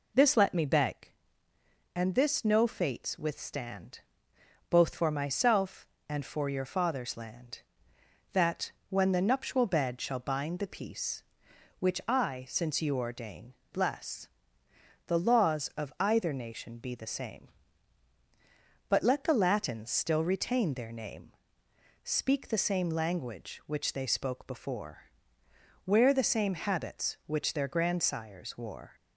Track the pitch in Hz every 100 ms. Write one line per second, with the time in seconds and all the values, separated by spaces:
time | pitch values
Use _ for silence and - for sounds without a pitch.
0 | _ 233 285 233 202 175 147 151 120 -
1 | - _ _ _ _ _ _ _ _ 180
2 | 180 185 294 - 214 214 233 - 156 117
3 | - - 151 - - 143 120 104 113 -
4 | _ _ _ _ _ _ _ 170 165 -
5 | 160 151 143 - 247 214 190 - - _
6 | - 147 135 156 143 139 135 185 175 139
7 | 120 - 113 117 120 - _ _ _ _
8 | _ _ _ 196 170 165 - _ _ 190
9 | 190 180 196 262 - 262 240 156 127 127
10 | - 131 131 135 151 175 196 - 101 -
11 | - - _ _ _ - - _ 185 -
12 | - 262 180 131 127 - 160 - 151 135
13 | 120 120 110 82 117 - _ 185 175 -
14 | - - - _ _ _ _ _ - _
15 | - 170 190 240 175 151 - - 143 -
16 | 202 226 180 139 117 113 - 117 127 123
17 | 113 - 120 - - _ _ _ _ _
18 | _ _ _ _ _ _ _ _ _ 202
19 | 214 285 - 269 180 170 - 113 107 -
20 | - 156 165 190 - 254 185 123 113 113
21 | 104 76 113 _ _ _ _ _ _ _
22 | - - - 277 - 208 - 190 175 160
23 | 160 180 123 95 - - - 147 - 135
24 | 131 - 131 127 - 123 - 120 78 73
25 | - _ _ _ _ _ - _ - 208
26 | 254 269 - 226 202 175 - 175 117 -
27 | - - - 151 - 151 139 170 170 175
28 | - 127 110 95 - - 113 67 64 _
29 | _